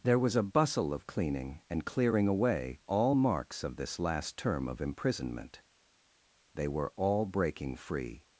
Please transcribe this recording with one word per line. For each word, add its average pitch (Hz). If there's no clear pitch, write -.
There 123
was 123
a 120
bustle 101
of 71
cleaning 69
and 82
clearing 117
away 95
all 117
marks 120
of 65
this -
last 82
term 71
of 64
imprisonment. 67
They 73
were 73
all 101
breaking 82
free. 62